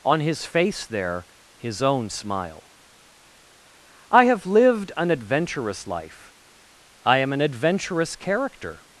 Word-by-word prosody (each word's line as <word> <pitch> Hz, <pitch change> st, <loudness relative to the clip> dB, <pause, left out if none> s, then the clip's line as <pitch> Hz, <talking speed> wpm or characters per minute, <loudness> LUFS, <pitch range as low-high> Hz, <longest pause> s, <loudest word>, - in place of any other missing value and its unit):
On 160 Hz, -, +3 dB
his 155 Hz, 0 st, -2 dB
face 175 Hz, +4 st, 0 dB
there 90 Hz, -5 st, -5 dB, 0.3 s
his 115 Hz, -1 st, -8 dB
own 135 Hz, -5 st, +1 dB
smile. 95 Hz, -5 st, -8 dB, 1.4 s
'I 245 Hz, +3 st, +9 dB
have 245 Hz, -7 st, +2 dB
lived 215 Hz, +1 st, +4 dB
an 170 Hz, +1 st, 0 dB
adventurous 130 Hz, -, -3 dB
life. 80 Hz, -2 st, -11 dB, 0.7 s
I 130 Hz, -, +6 dB
am 135 Hz, +1 st, 0 dB
an 140 Hz, -, -2 dB
adventurous 165 Hz, -, -1 dB
character. 205 Hz, +9 st, -5 dB
150 Hz, 120 wpm, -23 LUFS, -, 1.4 s, I